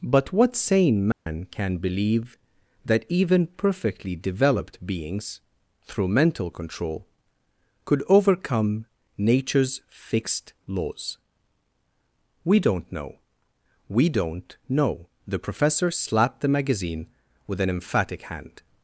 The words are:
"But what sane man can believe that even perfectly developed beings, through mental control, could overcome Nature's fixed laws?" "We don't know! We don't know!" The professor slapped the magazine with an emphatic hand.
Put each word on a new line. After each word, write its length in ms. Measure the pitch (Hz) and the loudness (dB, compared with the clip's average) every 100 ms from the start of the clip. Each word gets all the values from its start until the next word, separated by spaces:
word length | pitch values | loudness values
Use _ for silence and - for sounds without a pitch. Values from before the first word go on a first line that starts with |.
"But 300 | 120 135 135 | 4 2 2
what 220 | 190 247 | 2 2
sane 520 | - - 190 175 104 98 | 2 0 4 4 4 2
man 380 | - 82 80 | -2 -6 -8
can 320 | 92 - 98 90 | -8 -6 -4 -2
believe 640 | 90 92 104 113 123 - _ _ _ _ | -2 0 0 0 -2 -18 _ _ _ _
that 220 | - 113 - | 0 0 2
even 400 | 175 180 180 170 | 0 4 2 2
perfectly 680 | - 196 190 107 - 95 | 0 -2 0 -4 -4 -8
developed 680 | 87 95 95 139 110 - - | -4 -4 2 2 2 -4 -12
beings, 560 | 90 90 78 98 - - _ _ _ _ - | -6 -6 -4 -8 -8 -16 _ _ _ _ -10
through 200 | - 92 | -4 0
mental 420 | 110 165 - 87 | 2 2 0 -8
control, 580 | - 82 - 82 80 - _ _ _ _ _ _ _ | -8 -12 -6 -6 -6 -12 _ _ _ _ _ _ _
could 180 | - 143 - | 0 0 6
overcome 760 | 196 196 185 - 117 107 107 113 _ _ - | 6 6 0 0 0 2 -2 -8 _ _ -2
Nature's 640 | 104 131 131 139 131 - _ | 2 2 2 0 0 -4 _
fixed 640 | - - 113 - - - _ - | -20 -4 -2 -2 -8 -10 _ -6
laws?" 520 | 95 76 - - - _ _ _ _ _ _ _ _ _ _ _ _ | -4 -4 -6 -14 -16 _ _ _ _ _ _ _ _ _ _ _ _
"We 160 | 160 208 | 2 4
don't 300 | 131 92 - | 4 0 -4
know! 280 | 87 69 - _ _ _ _ _ _ _ | -8 -8 -14 _ _ _ _ _ _ _
We 180 | 101 165 | 0 2
don't 480 | 113 82 85 - - - | 2 -2 -6 -12 -20 -4
know!" 400 | 135 131 76 87 _ - | -2 0 -4 -12 _ -8
The 100 | 95 | -6
professor 540 | - - 147 - 175 | -6 0 0 0 -2
slapped 480 | - - 110 127 - | -4 -2 0 0 0
the 80 | 139 | 0
magazine 600 | 143 135 107 90 80 80 _ _ _ - | 0 0 -2 -2 -6 -10 _ _ _ -8
with 140 | 95 | -2
an 100 | 92 | -2
emphatic 540 | 90 - 117 95 87 | -2 -2 -2 -2 -8
hand. 380 | - 78 73 - _ _ | -10 -12 -14 -20 _ _